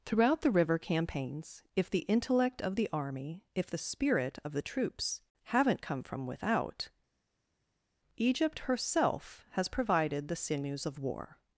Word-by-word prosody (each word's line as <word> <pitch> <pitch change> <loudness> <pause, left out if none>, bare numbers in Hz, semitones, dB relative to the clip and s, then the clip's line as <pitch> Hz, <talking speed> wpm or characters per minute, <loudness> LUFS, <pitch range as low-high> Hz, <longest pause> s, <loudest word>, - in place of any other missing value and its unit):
Throughout 235 +8 +5
the 295 - +5
river 165 -4 +5
campaigns, 160 -3 -3
if 190 -3 +1
the 190 - +2
intellect 250 +6 +3
of 190 0 -2
the 220 -1 +1
army, 145 +4 -5
if 185 -2 -1
the 170 - -4
spirit 170 - 0
of 150 - -7
the 145 0 -1
troops, 260 - -2 0.2
haven't 245 -2 +3
come 140 -4 -4
from 130 - -7
without, 220 - -1 1.3
Egypt 255 +7 +2
herself 260 +5 +1
has 185 -1 0
provided 160 - +1
the 170 - -1
sinews 140 -3 -3
of 150 -2 -5
war. 135 -3 -6
175 Hz, 145 wpm, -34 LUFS, 145-240 Hz, 1.3 s, Throughout